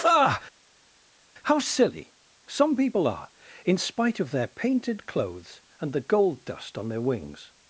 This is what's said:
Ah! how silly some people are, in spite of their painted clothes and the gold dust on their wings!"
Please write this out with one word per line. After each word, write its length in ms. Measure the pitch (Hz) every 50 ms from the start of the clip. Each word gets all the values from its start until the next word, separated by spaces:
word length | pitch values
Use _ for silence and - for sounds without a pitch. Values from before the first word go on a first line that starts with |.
| -
Ah! 380 | 339 339 311 269 180 135 - - - _ _ _ _ _ _ _ _ _ _ _ _ _ _ _ _ _ - -
how 160 | - 294 302
silly 540 | - - - - 247 160 120 80 - - _ _ _ _ _ _ _
some 300 | - - - 285 320 285
people 320 | 220 269 247 - 208 160
are, 220 | 120 95 78 - - _ _ - - - - -
in 120 | - 185
spite 420 | 180 - - - - 233 240 220 -
of 120 | 170 120
their 160 | 147 131 120
painted 580 | - _ - - 247 269 247 - - 226 202 _
clothes 560 | - - 143 113 92 87 90 85 - - - _ _ _ _
and 120 | 160 147
the 80 | 131 143
gold 460 | 123 - 208 208 202 185 143 - _
dust 320 | - - - - - -
on 100 | 113 101
their 140 | 113 110 113
wings!" 500 | 117 131 127 101 76 73 73 - - - _ _ _